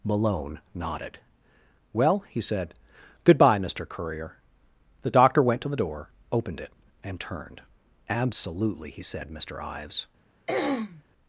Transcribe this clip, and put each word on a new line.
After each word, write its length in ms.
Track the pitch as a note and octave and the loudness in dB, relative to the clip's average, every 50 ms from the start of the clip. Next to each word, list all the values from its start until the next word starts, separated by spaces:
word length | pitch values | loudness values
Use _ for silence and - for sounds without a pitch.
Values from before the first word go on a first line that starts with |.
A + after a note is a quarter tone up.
| - | 0
Malone 560 | G#2 G#2 G#2 A2 G#2+ G2 D#2 C#2+ D2 D#2 - _ _ _ | 0 0 2 2 2 0 0 -4 -6 -10 -14 _ _ _
nodded. 460 | F2+ E2+ D#2+ D2+ C#2+ B1+ - - - _ _ _ _ _ _ _ _ _ _ _ _ _ _ - | -8 -6 -6 -6 -6 -8 -12 -14 -18 _ _ _ _ _ _ _ _ _ _ _ _ _ _ 0
"Well," 280 | G#2+ B2+ D#3 F#3+ G3+ | 2 2 2 2 0
he 200 | - - - A#2 | -4 -8 -4 -2
said, 320 | G2 - G#2+ F#2+ F2 E2 - - - _ - - - - - _ _ | 0 0 0 0 -4 -6 -10 -20 -20 _ -20 -20 -20 -20 -20 _ _
"goodbye, 360 | - D#3+ C3+ D#3 B2+ G#2+ G2+ | 6 8 10 8 6 6 4
Mister 260 | F#2+ E2 - - F2 | 0 -4 -4 -6 -8
Courier." 520 | - - - F2 E2 D#2+ D#2 D#2+ - - _ _ _ _ _ _ _ _ _ _ _ _ _ - | -10 -10 -8 -8 -8 -6 -8 -10 -12 -12 _ _ _ _ _ _ _ _ _ _ _ _ _ -6
The 80 | C3 | 4
doctor 320 | - B2+ B2 C3+ - D#3 C3 | 6 8 8 8 6 4 4
went 180 | B2 A#2 B2+ | 4 0 0
to 80 | - C#3+ | -4 -6
the 60 | C#3+ | -4
door, 340 | B2+ G2+ D#2+ D2+ D2+ - - _ _ - _ | -4 -4 -4 -4 -10 -12 -16 _ _ -8 _
opened 280 | - A#2 - - E2 - | -2 -2 -2 -4 -8 -8
it 140 | - - _ _ _ - _ _ - | -10 -14 _ _ _ -20 _ _ -12
and 160 | G2 F#2 F2 | -10 -10 -10
turned. 420 | - - F#2+ D#2 - - - - - _ - _ _ _ _ _ _ - | -10 -10 -10 -10 -10 -14 -18 -20 -20 _ -20 _ _ _ _ _ _ -4
"Absolutely," 800 | G#2+ A#2 B2 B2 - - - F#2+ E2 F#2 A2 A2 F2+ - D#2+ D2 | -2 0 0 0 0 0 -2 -2 -2 -2 -2 -2 -2 -4 -12 -14
he 140 | - - E2 | -8 -4 -4
said, 260 | - - E2+ C#2 C#2+ | -4 -4 -4 -8 -10
"Mister 320 | D#2 D#2 - - D2+ C#2+ | -6 -8 -6 -6 -6 -10
Ives." 460 | D2+ D2 D2 D2 D2+ D2+ - - - _ _ _ _ _ _ _ _ - F#4 - D#4 D4 C#4 A#3+ A3 F#3+ E3+ D3+ _ _ _ _ _ | -8 -8 -8 -10 -10 -6 -6 -6 -6 _ _ _ _ _ _ _ _ -4 -2 -2 0 0 -2 -2 -4 -8 -12 -20 _ _ _ _ _